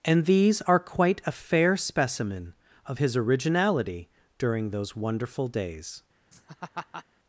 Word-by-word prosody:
And 160 0 +3
these 195 +4 +4
are 180 0 +5
quite 180 +2 0
a - - 0
fair 170 +4 +2
specimen 125 - -3 0.3
of 135 -1 -9
his 140 -3 0
originality 130 - 0 0.3
during 115 -4 -2
those 100 0 -7
wonderful 115 +4 -4
days. 90 -9 -8
130 Hz, 115 wpm, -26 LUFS, 110-175 Hz, 0.3 s, are